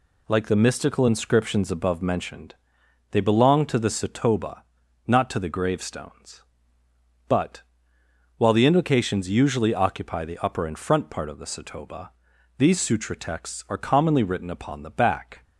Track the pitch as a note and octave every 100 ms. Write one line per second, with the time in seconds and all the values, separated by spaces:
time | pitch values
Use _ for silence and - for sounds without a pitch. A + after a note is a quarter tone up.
0 | _ _ - A2 G#2+ G#2 A#2 - D3 -
1 | B2 A2 - A#2 - G#2+ F#2 E2+ F#2 E2+
2 | F#2 F2+ - - - - _ _ _ _
3 | _ G#2 G2 G#2+ B2+ D3 D3 A#2 A2 -
4 | G2 - B2 G#2 - - _ _ _ _
5 | - B2 B2+ A#2 F2+ F#2 F#2 F2+ - -
6 | - _ - - _ _ _ _ _ _
7 | _ _ _ A2+ E2 - _ _ _ _
8 | _ _ _ _ A2+ A2+ C3 F3 - C3
9 | - G2+ F2+ G#2 C#3+ B2+ A2 F#2 F#2+ -
10 | G2+ F2 E2 E2+ G2+ - D#2+ D#2 - D3+
11 | D3+ - D2+ D2 D2 - - D#2+ C#2+ D#2+
12 | F2+ _ _ _ _ - C#3+ F3+ - A2
13 | - G#2+ - E2 - - - G2 - C#3+
14 | D#3+ D3 F#2+ F2+ F2 E2+ - D2 D2+ -
15 | A#2 C#2+ - - _